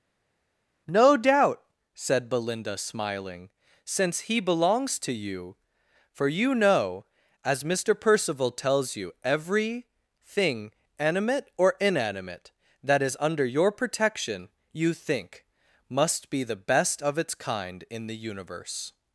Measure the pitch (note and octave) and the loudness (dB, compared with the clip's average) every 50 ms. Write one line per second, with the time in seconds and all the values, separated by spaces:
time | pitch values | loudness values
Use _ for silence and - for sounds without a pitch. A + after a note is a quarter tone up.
0 | _ _ _ _ _ _ _ _ _ _ _ _ _ _ _ _ _ - E3 G#3+ | _ _ _ _ _ _ _ _ _ _ _ _ _ _ _ _ _ 0 4 6
1 | B3 C#4 D4 B3 A3 C4 C4+ C#4+ B3+ D#3+ - - _ _ _ _ _ _ _ - | 8 8 8 6 6 4 6 6 4 4 2 -2 _ _ _ _ _ _ _ -10
2 | - - C#3 B2+ B2 A#2 C3 A#2+ A#2 A#2 A#2 A2+ G#2+ G#2+ G2+ F#2+ - - - A2+ | -2 0 0 0 0 -2 -2 -2 -2 -4 -6 -6 -6 -6 -6 -6 -8 -8 -6 -6
3 | G#2 G#2 G2+ G2 G2 F#2+ F2+ F2 F2+ F#2 _ _ _ _ _ _ _ - - - | -4 -4 -4 -6 -8 -10 -12 -14 -18 -20 _ _ _ _ _ _ _ -6 -2 0
4 | F#3+ F3 E3+ - - - A3 A3+ F#3 F#3 F3 E3 E3 F3+ G#3 B3+ C#4 C4 - - | 0 0 -2 -6 -4 -2 -2 0 2 2 2 4 4 4 2 2 0 -4 -6 -6
5 | - - B2+ A2 G2+ G2+ F#2+ F#2 F2+ F2+ G2+ _ _ _ _ _ _ _ _ _ | -6 -6 -6 -6 -6 -8 -8 -8 -10 -12 -16 _ _ _ _ _ _ _ _ _
6 | _ _ _ - C#3 C#3 D#3 F3+ A#3 C4+ C4+ A#3 G#3 G3 F#3+ D3 G#2+ F#2 F2+ G2 | _ _ _ -2 -2 -2 0 0 0 0 2 4 4 4 4 4 2 -2 -6 -10
7 | - _ _ _ _ _ _ _ _ B2+ C#3 B2+ C3+ D#3 F3+ F3+ - - G3+ - | -14 _ _ _ _ _ _ _ _ -2 -2 0 0 -4 -4 -2 0 0 0 2
8 | - A3 G#3+ G#3 - - D3+ B2+ C3+ B2 - - - C3+ C3+ C#3 C3 A#2+ - G#2+ | 4 4 4 4 2 -4 -2 -2 -2 -2 -2 -2 0 2 2 2 0 -2 -8 -10
9 | F#2+ F2 - _ - B2+ C#3+ D#3 D#3 F3 G3 G#3+ G#3+ A3 A#3 A#3+ A#3+ _ _ _ | -10 -10 -12 _ -2 -2 -2 -2 -2 -2 -2 0 0 -2 -6 -8 -12 _ _ _
10 | _ _ _ _ _ - - G3+ G3 D#3+ B2 A2 G#2 G#2+ _ _ _ _ _ - | _ _ _ _ _ -6 -2 0 0 0 0 -2 -10 -14 _ _ _ _ _ -2
11 | D3 D#3 E3+ F#3+ G#3 A#3 C4+ C#4+ - _ _ - F3+ F#3+ - - G3+ G3+ F#3 C#3+ | 0 0 2 2 0 0 -2 -2 -4 _ _ 2 2 2 4 2 0 2 2 2
12 | A2+ G#2 G2 G2 F#2 F#2 F2 - _ - _ _ _ _ _ _ - C3 C#3 C#3 | -2 -2 -4 -6 -10 -12 -14 -16 _ -20 _ _ _ _ _ _ 0 2 2 4
13 | C3+ C3+ - - - D#3 E3 D3 C3+ A#2+ B2 D3 F3+ G#3 G3+ - B3+ A#3 - - | 4 0 0 0 0 0 2 0 0 0 2 2 2 2 2 -2 -6 -6 -2 0
14 | G#3+ G#3+ - - - - G#2 F#2 F2+ - _ _ _ _ - D#3 D#3+ E3 E3 - | 0 0 0 -4 -6 -6 -6 -8 -8 -16 _ _ _ _ -6 0 0 0 0 -2
15 | - - D3 A2+ E2+ - - - _ _ _ _ _ _ _ _ _ _ B2+ C3+ | -2 -2 -2 -2 -4 -10 -20 -20 _ _ _ _ _ _ _ _ _ _ 2 2
16 | D3+ E3+ - - - _ D#3 C3+ B2+ A2 A2 G2 G2 - B2+ C#3+ F3+ - - - | 2 2 0 -6 -6 _ -6 -6 -4 -4 -6 -8 _ 2 2 2 2 0 -4 -2
17 | C#3+ D3 C#3+ D#3+ D#3+ - - _ - C3+ A#2 G#2 F#2 F2+ F#2 F2+ - _ A#2 A2+ | -4 -4 -2 -2 -6 -6 -8 _ -6 -6 -4 -4 -6 -8 -10 -14 -14 _ -10 -10
18 | A2+ A2 A2+ A2 A2 A2 G2+ G2 F#2 F2+ F2 F2 F2+ - - - - - _ _ | -8 -8 -10 -8 -8 -8 -8 -8 -10 -12 -12 -12 -12 -12 -12 -12 -12 -14 _ _
19 | _ _ | _ _